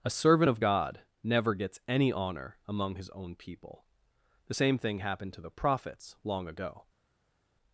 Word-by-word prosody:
A 125 - -1
servant 160 +3 +6
of 120 -5 +3
God 100 -3 +1 0.2
never 115 -1 +2
gets 95 -1 -6
any 130 0 +4
honor 95 -4 -6
among 100 -2 -3
his 95 -1 -11
own 90 -3 -12
people. 90 -1 -17 0.6
The - - -6
same 135 -1 +3
thing 110 -4 -3
happened 95 -1 -5
to - - -16
the - - -13
prophets - - -3
long 95 -4 -4
ago. 80 - -10
100 Hz, 165 wpm, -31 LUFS, 95-120 Hz, 0.6 s, servant